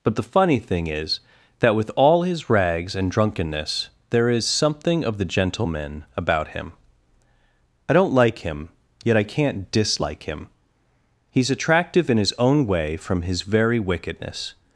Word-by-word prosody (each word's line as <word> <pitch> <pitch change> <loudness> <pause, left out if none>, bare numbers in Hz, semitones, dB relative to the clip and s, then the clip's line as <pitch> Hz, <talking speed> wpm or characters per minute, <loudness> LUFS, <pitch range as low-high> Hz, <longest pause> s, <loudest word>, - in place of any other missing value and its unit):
But 115 -2 0
the - - -2
funny 145 - +3
thing 90 -6 -4
is, 75 0 -3 0.4
that - - +4
with 110 0 -2
all 155 +6 +6
his 175 -5 -4
rags 90 -3 +1
and 95 -1 -2
drunkenness 85 -7 -2 0.2
there 120 0 +3
is 115 -2 +1
something 155 +5 +1
of 115 -2 -3
the 100 - -2
gentleman 80 -5 -3
about - - -1
him. - - -10 1.1
I - - +2
don't 185 -1 +4
like 120 -4 +4
him, 80 -1 -8 0.4
yet 115 -1 +4
I 105 - +4
can't 105 -3 -3
dislike 105 -10 0
him. - - -10 0.8
He's 130 -1 +1
attractive 165 +4 +2
in 120 - +4
his 100 -3 +2
own 135 +4 +3
way 80 -5 -1
from 90 +2 -4
his 90 0 -3
very 110 +4 +2
wickedness. 95 -5 -6
110 Hz, 160 wpm, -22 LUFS, 90-130 Hz, 1.1 s, all